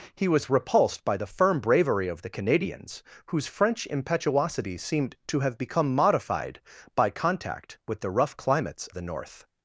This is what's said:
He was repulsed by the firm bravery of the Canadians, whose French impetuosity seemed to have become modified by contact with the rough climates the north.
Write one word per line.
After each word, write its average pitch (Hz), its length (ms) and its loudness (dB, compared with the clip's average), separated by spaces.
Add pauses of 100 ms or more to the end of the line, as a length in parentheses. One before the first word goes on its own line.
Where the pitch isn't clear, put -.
(140)
He 190 120 0
was 156 220 2
repulsed 131 560 2
by 107 100 2
the 98 140 -6
firm 185 300 2
bravery 113 480 2
of 85 160 -6
the 113 60 -8
Canadians, 101 720 -2 (240)
whose 151 180 -2
French - 400 0
impetuosity 139 920 -2
seemed 147 360 -2 (120)
to 147 140 0
have 131 180 -2
become 139 340 0
modified 98 680 0 (360)
by 110 140 4
contact - 760 -4
with 110 140 -6
the 95 100 -4
rough 123 240 0
climates 131 600 -2
the 87 80 -8
north. 82 440 -10 (180)